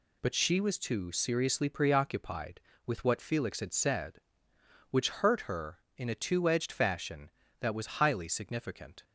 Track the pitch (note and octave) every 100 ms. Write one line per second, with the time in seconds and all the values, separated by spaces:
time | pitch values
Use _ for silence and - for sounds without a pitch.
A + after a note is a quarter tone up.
0 | _ _ B2 - - F3+ G3+ - - A2
1 | F2+ - - A#2+ C3 - C#3+ - C#3+ C#3
2 | C#3 G#2+ - E2+ D2+ - _ _ - A#2
3 | B2+ A#2+ - D#3 A2+ - F#2+ - C#3+ A2+
4 | D2+ - _ _ _ _ _ - _ C3
5 | - - G3+ A#3 - F2 D#2 - _ -
6 | B2 A2+ - F3+ E3+ E3 - - G#2+ F2
7 | - D2+ D2 _ _ _ A#2+ G#2+ A2 -
8 | D3+ G#2+ E2 - G#2 A#2 - - D2 -
9 | _